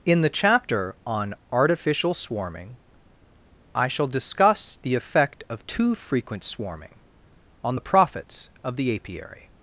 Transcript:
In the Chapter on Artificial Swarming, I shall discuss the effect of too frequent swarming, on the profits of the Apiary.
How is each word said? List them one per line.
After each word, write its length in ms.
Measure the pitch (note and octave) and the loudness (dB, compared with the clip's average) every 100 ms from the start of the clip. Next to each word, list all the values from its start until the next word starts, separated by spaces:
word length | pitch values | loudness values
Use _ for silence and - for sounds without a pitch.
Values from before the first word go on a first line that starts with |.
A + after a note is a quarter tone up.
In 180 | - E3+ | 4 4
the 80 | D#3 | 2
Chapter 640 | - G3+ A3+ - G#2+ F#2 - | 2 2 2 0 -4 -4 -8
on 300 | - A2 G2+ - _ | -6 -4 -4 -8 _
Artificial 640 | B2 D3+ E3+ D#3 D3 E3+ | 2 4 2 0 0 -2
Swarming, 640 | F3 - G#2+ F2+ E2 F#2+ B2 _ _ _ _ _ _ _ - _ | -2 -4 -4 -6 -10 -16 -20 _ _ _ _ _ _ _ -20 _
I 120 | A#2+ B2+ | -2 -2
shall 200 | - C#3+ | 0 -2
discuss 720 | B2+ - - G3 G#3 - - | -2 -4 4 4 6 0 0
the 140 | C3 | -2
effect 480 | B2 - D#3+ C#3+ - - | -2 2 2 2 -2 -12
of 180 | G2 - | -10 -6
too 260 | - A#3+ | 0 0
frequent 500 | A3+ - C3 - G#2 | 0 -2 -2 -2 -6
swarming, 520 | - - G2+ E2 D2 - _ _ - - _ _ | -6 -6 -8 -10 -14 -20 _ _ -20 -20 _ _
on 140 | A#2+ | -4
the 60 | B2+ | -4
profits 680 | - F#3+ F#3 - - - - - | 2 4 4 0 -12 -14 -14 -10
of 140 | C3 B2 | -8 -2
the 180 | B2+ | -2
Apiary. 560 | G#2+ - E2+ - - - - | -2 -6 -12 -14 -20 -20 -20